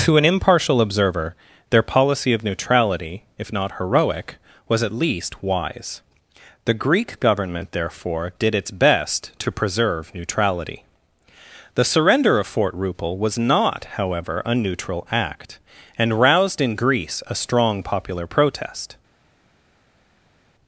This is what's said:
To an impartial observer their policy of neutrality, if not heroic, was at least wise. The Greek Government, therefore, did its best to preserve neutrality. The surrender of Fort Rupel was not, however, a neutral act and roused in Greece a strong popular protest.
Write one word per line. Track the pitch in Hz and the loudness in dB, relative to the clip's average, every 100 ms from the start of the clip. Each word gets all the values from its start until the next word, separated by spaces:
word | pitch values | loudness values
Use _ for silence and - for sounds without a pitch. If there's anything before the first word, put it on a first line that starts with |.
To | - 151 | 4 4
an | |
impartial | 151 190 - 175 - 127 | 4 2 2 2 4 2
observer | 110 101 98 87 80 - _ _ _ | 2 2 2 0 -6 -10 _ _ _
their | 117 | 2
policy | - 135 139 143 131 | 4 2 4 2 0
of | 113 | 0
neutrality, | 107 95 - 123 110 87 82 87 _ - | -2 -6 2 4 4 -2 -6 -12 _ -12
if | 107 | -6
not | 104 98 - | -4 -4 -4
heroic, | 92 135 139 80 - - _ - _ | 0 2 2 -2 -8 -18 _ -20 _
was | 113 | 0
at | 110 | 0
least | 113 160 90 - - | -2 -2 -2 -6 -6
wise. | 98 92 76 - - - _ _ _ _ - _ | -2 -2 -4 -8 -12 -14 _ _ _ _ -20 _
The | - 110 | -2 0
Greek | 131 185 233 - | 2 0 -2 0
Government, | 120 101 95 85 85 | 2 2 -2 -6 -6
therefore, | 87 82 - 87 82 87 - | -6 -6 -6 -6 -4 -6 -2
did | 110 104 | 0 0
its | - | -4
best | 92 143 107 76 - - _ | 2 4 4 0 -6 -8 _
to | - | -8
preserve | - 104 95 113 82 80 | -2 -2 0 0 -2 -8
neutrality. | 90 85 - 101 87 78 - _ _ _ _ _ - - - - | -10 -6 0 0 0 -6 -12 _ _ _ _ _ -20 -20 -20 -6
The | - | 0
surrender | 123 165 160 262 247 120 | 2 4 4 4 4 2
of | 98 | 0
Fort | - 98 90 | 0 -2 0
Rupel | 95 87 85 92 | -4 -4 -6 -2
was | 107 117 | -2 0
not, | 117 165 226 - - - | 2 2 2 -4 -10 -4
however, | 95 87 80 85 - | -2 -2 -4 -6 -2
a | |
neutral | 120 101 87 - 87 - | 0 0 -4 -6 -8 -2
act | 117 92 - - - _ - - - | -2 -2 -8 -18 -20 _ -20 -16 -2
and | 117 110 | 0 4
roused | 131 170 196 - | 4 4 2 0
in | 131 107 | -2 0
Greece | 127 127 76 - - | 0 0 -4 -10 -6
a | |
strong | - - 120 113 101 | -6 0 2 2 0
popular | - 98 - 87 85 | -4 -6 -4 -8 -2
protest. | - 147 - - - - - _ _ _ _ _ _ _ _ _ _ _ _ _ _ _ _ | 2 2 0 -12 -12 -14 -18 _ _ _ _ _ _ _ _ _ _ _ _ _ _ _ _